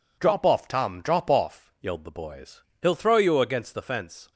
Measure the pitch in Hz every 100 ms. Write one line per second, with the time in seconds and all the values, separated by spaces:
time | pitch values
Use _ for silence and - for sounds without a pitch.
0 | _ _ 220 202 180 120 - 131 113 90
1 | 113 170 - 135 80 - _ _ 98 85
2 | 80 82 78 71 65 - _ _ 170 170
3 | 214 226 190 147 117 127 104 - - 120
4 | 85 - -